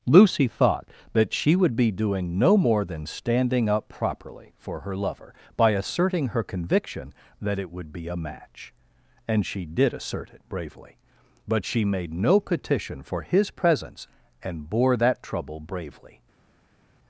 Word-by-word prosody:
Lucy 170 - +9
thought - - +1 0.3
that 110 -3 +3
she 155 +3 +3
would 180 -10 +3
be 115 -2 +3
doing 95 -3 -2
no 195 - +7
more 115 - +3
than 80 -5 -8
standing 120 +6 0
up 105 0 0
properly - - -7
for - - -8
her 100 -1 -7
lover 100 +1 -5 0.2
by 115 -1 +5
asserting 160 - 0
her 115 +1 -1
conviction 90 -4 -3 0.3
that 100 -1 -2
it 95 -3 -6
would 85 -4 -11
be 85 +1 -9
a 90 0 -5
match; 80 -2 -11 0.5
and 110 -3 +1
she 95 - -5
did 80 0 +1
assert - - -7
it - - -23
bravely; - - -9 0.5
but 110 -3 0
she 115 -3 0
made 95 -5 -2
no 110 - +4
petition 205 - -3
for - - -5
his 195 +3 +2
presence, 170 -4 0 0.3
and 80 -3 -8
bore 125 +3 +3
that 125 +2 +2
trouble 75 +1 -7
bravely. 75 -6 -11
105 Hz, 160 wpm, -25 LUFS, 90-125 Hz, 0.5 s, Lucy